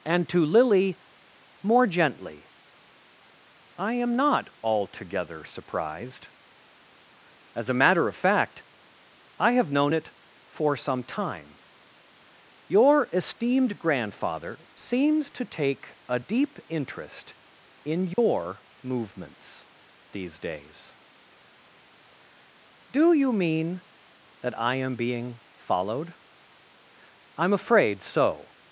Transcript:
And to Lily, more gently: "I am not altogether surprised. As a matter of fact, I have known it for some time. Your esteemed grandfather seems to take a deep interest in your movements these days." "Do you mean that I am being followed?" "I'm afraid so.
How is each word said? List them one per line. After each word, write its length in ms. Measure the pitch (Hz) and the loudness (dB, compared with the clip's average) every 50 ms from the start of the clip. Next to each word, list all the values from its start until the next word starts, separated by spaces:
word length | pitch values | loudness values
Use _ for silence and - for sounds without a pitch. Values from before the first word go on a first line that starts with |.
| _ | _
And 220 | 156 170 175 170 - | 0 0 0 0 2
to 140 | - 180 160 | 2 2 2
Lily, 560 | 151 180 226 262 254 208 185 190 190 170 - - - - - - - - - - - - - | 6 6 4 6 6 4 4 2 0 -2 -6 -14 -20 -20 -20 -20 -20 -20 -20 -20 -20 -20 -6
more 240 | - 202 233 247 247 | 0 2 4 4 4
gently: 640 | 202 165 180 165 139 110 104 95 85 78 73 - - - - _ - - - - - - - - - - - - - - - - - - - - - - | 4 2 2 2 0 0 -4 -12 -12 -12 -14 -20 -20 -20 -20 _ -20 -20 -20 -20 -20 -20 -20 -20 -20 -20 -20 -20 -20 -20 -20 -20 -20 -20 -20 -20 -20 -10
"I 160 | - 185 214 240 | -6 -4 -2 -2
am 220 | 240 240 240 233 | -2 0 0 0
not 340 | 247 277 294 220 131 104 - - - - | 2 2 4 2 2 -2 -4 -14 -6 -2
altogether 800 | 113 110 107 101 - - - 104 85 92 95 87 80 82 80 76 | 0 0 0 0 -4 -6 -12 -10 -6 -4 -4 -4 -4 -8 -14 -12
surprised. 880 | - - - - - - 92 82 78 78 85 107 127 - - - - - - - - - - - - - - - - - - - - - - - - - - - - - | -12 -14 -14 -12 -6 -4 -4 -4 -4 -6 -8 -10 -12 -14 -18 -20 -20 -20 -20 -20 -20 -20 -20 -20 -20 -20 -20 -20 -20 -20 -20 -20 -20 -20 -20 -20 -20 -20 -20 -20 -12 -10
As 160 | 113 113 127 | -8 -4 -2
a 100 | 127 127 | 2 4
matter 280 | 135 160 185 175 139 | 4 4 6 4 0
of 80 | 104 95 | 0 -2
fact, 480 | - - 185 208 180 117 - - - - - - - - - - - - - - - - - - | 0 0 2 2 2 0 -2 -6 -20 -20 -20 -20 -20 -20 -20 -20 -20 -20 -20 -20 -20 -20 -20 -6
I 160 | - 165 226 247 | 0 0 2 4
have 180 | 254 208 147 | 2 0 2
known 220 | 143 143 143 143 | 2 2 2 4
it 200 | 156 160 - - - - - - - - - | 2 0 -2 -6 -20 -20 -20 -20 -20 -20 -20
for 300 | - - - 156 147 143 | -20 -6 -2 0 0 0
some 280 | 135 - 147 131 127 120 | -2 -2 -4 -4 -4 -4
time. 540 | - - 214 196 151 104 82 76 76 - - - - - - - - - - - - - - - - - - - - - - - | -8 -6 -6 -4 -4 -6 -8 -12 -18 -20 -20 -20 -20 -20 -20 -20 -20 -20 -20 -20 -20 -20 -20 -20 -20 -20 -20 -20 -20 -20 -20 -8
Your 440 | - 185 202 240 285 294 294 247 - | 2 4 6 6 8 6 4 2 2
esteemed 680 | - 185 170 - - _ 226 240 247 269 262 226 208 | -2 -2 -2 -4 -6 _ -2 0 2 2 2 0 -2
grandfather 920 | - - 165 147 127 113 104 101 - 110 90 82 78 80 90 117 - - - - | -2 0 0 2 2 0 -2 -4 -4 -4 -4 -4 -4 -8 -10 -12 -12 -18 -20 -20
seems 560 | - - - 240 254 277 302 302 311 277 - | -18 -6 -2 0 2 2 2 2 0 -2 -4
to 120 | - - 254 | -8 -10 -10
take 520 | - - - 147 139 135 - - - - - - | -8 -4 -2 -2 -2 -2 -4 -10 -20 -20 -20 -6
a 120 | - 123 123 | -4 -4 -4
deep 420 | 120 - 208 247 294 - - - - - | -2 -2 0 0 0 -2 -4 -20 -12 -8
interest 680 | 160 156 135 - - - 78 73 - - - - - - - - - - - - - - - | -6 -6 -6 -6 -10 -14 -14 -14 -14 -16 -16 -18 -20 -20 -20 -20 -20 -20 -20 -20 -20 -14 -8
in 220 | 147 160 175 190 | -6 -4 -4 -4
your 580 | 175 175 - 240 196 127 92 85 87 95 - - - - - - | -2 0 0 2 2 0 0 -4 -6 -10 -12 -16 -20 -20 -14 -8
movements 840 | 127 127 123 113 98 - 95 85 71 - - - - - - - - - - - - - - - - | -4 -4 -4 -4 -6 -10 -14 -16 -16 -16 -18 -16 -16 -16 -18 -20 -20 -20 -20 -20 -20 -20 -20 -20 -14
these 260 | - 101 92 87 80 - | -10 -10 -10 -10 -10 -10
days." 560 | - 87 80 73 71 76 78 - - - - - - - - - - - - - - - - - - - - - - - - - - - - - - - - - - - - - - - - - - - | -8 -8 -8 -8 -14 -16 -16 -16 -16 -16 -20 -20 -20 -20 -20 -20 -20 -20 -20 -20 -20 -20 -20 -20 -20 -20 -20 -20 -20 -20 -20 -20 -20 -20 -20 -20 -20 -20 -20 -20 -20 -20 -20 -20 -20 -20 -20 -20 -20 -4
"Do 220 | - 269 320 339 339 | 2 4 6 6 6
you 180 | 294 277 262 | 6 4 2
mean 500 | 233 202 180 165 160 160 160 165 180 180 - - - - - - - - - - - - | 2 2 2 2 2 0 0 -2 -4 -6 -10 -18 -20 -20 -20 -20 -20 -20 -20 -20 -18 -8
that 140 | - 123 113 | -8 -6 -4
I 200 | - 117 120 127 | -2 -2 0 0
am 180 | 131 131 131 127 | 0 -2 -4 -4
being 460 | 117 120 120 123 120 120 123 120 120 - - - | -2 -2 -4 -4 -4 -6 -10 -12 -14 -20 -20 -20
followed?" 580 | - - - 104 90 92 101 113 135 165 170 - - - - - - - - - - - - - - - - - - - - - - - - - | -20 -2 -2 0 0 0 -2 -4 -6 -6 -10 -14 -20 -20 -20 -20 -20 -20 -20 -20 -20 -20 -20 -20 -20 -20 -20 -20 -20 -20 -20 -20 -20 -20 -16 -4
"I'm 160 | - 165 185 | -2 0 0
afraid 480 | 208 185 - - 233 214 139 107 101 95 | 0 0 2 4 4 6 6 4 0 -4
so. 540 | - - - 156 135 101 78 73 76 - - - - - | -8 -4 0 2 2 2 0 -4 -12 -20 -20 -20 -20 -20